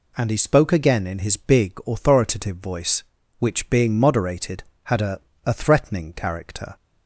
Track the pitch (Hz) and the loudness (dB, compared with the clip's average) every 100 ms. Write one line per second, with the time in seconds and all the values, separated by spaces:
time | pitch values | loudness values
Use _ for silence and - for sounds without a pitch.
0 | _ - 113 107 - 139 156 170 139 117 | _ -6 -4 -2 2 2 4 2 2 2
1 | 92 95 101 - - 131 95 - - 113 | -2 -6 -4 -6 2 2 2 -6 -8 -2
2 | 147 135 110 107 107 90 92 87 85 - | 4 4 2 -4 -8 -8 -8 -8 -6 -6
3 | _ _ _ _ 117 - - 123 120 107 | _ _ _ _ -4 -2 0 2 2 4
4 | 139 123 90 90 - 92 - _ - 117 | 4 2 -2 -6 -10 -12 -14 _ -4 -2
5 | 104 95 _ _ - - - 151 - 95 | -2 -6 _ _ -4 -2 2 2 2 -8
6 | 80 - 92 85 - - - - _ _ | -8 -8 -6 -8 -12 -14 -14 -16 _ _